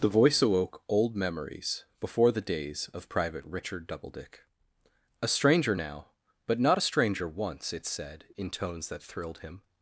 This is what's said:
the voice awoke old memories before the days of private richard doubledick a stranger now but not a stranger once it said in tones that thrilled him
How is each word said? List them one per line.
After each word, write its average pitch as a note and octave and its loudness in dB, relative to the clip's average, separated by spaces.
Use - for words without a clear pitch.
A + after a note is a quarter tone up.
the G#2+ 4
voice A2+ 6
awoke F#2 2
old A2 2
memories E2+ -4
before A#2 4
the G#2+ -2
days D2 -6
of F2+ -10
private D#2+ -4
richard E2+ -8
doubledick - -12
a B2 -2
stranger C#3 4
now D2 -6
but A2+ 0
not D3 4
a F#3 -2
stranger G2+ 0
once E2+ -6
it D#2+ -8
said D2+ -8
in F#2 -6
tones E2+ -6
that D#2 -8
thrilled E2 -10
him E2+ -14